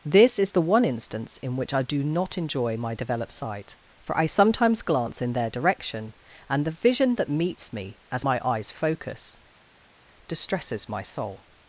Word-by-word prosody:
This 220 - +7
is 195 0 +6
the 180 - +2
one 210 +9 +3
instance 115 - -2
in 130 -1 -6
which 130 +2 -4
I 135 - +1
do 140 +2 -3
not 170 +6 -2
enjoy 140 - -4
my 115 0 -7
developed 120 -1 -6
sight, 100 -2 -4 0.3
for - - -7
I 160 - +2
sometimes 220 +6 +4
glance 120 -1 -2
in 120 -1 -3
their 120 -2 -3
direction, 115 - -3 0.4
and 140 +2 -1
the 160 0 -6
vision 245 +4 +2
that 235 - -4
meets 160 +1 -2
me, 100 -1 -11
as 125 +2 0
my 130 -3 0
eyes 110 -4 -1
focus, 160 0 -1 0.9
distresses - - +5
my - - -7
soul. - - -5
140 Hz, 175 wpm, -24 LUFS, 120-180 Hz, 0.9 s, This